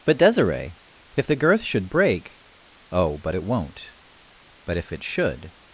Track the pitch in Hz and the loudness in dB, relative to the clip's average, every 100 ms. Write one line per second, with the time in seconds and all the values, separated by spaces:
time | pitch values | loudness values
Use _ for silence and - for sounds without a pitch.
0 | - 139 180 240 92 65 69 - - - | 2 6 6 6 2 0 -6 -14 -20 -20
1 | - - - 147 151 220 - 113 92 156 | -6 -4 0 2 4 2 0 -4 0 0
2 | 185 90 - - - - - - - 90 | 2 0 -6 -20 -20 -20 -20 -20 -4 0
3 | 85 76 80 90 87 120 73 - - - | 0 -2 -6 -4 -2 -4 -4 -12 -20 -20
4 | - - - - - - - 87 - 78 | -20 -20 -20 -20 -20 -14 -4 -4 -4 -10
5 | - - 143 64 - - - | -6 -2 -2 -4 -14 -20 -20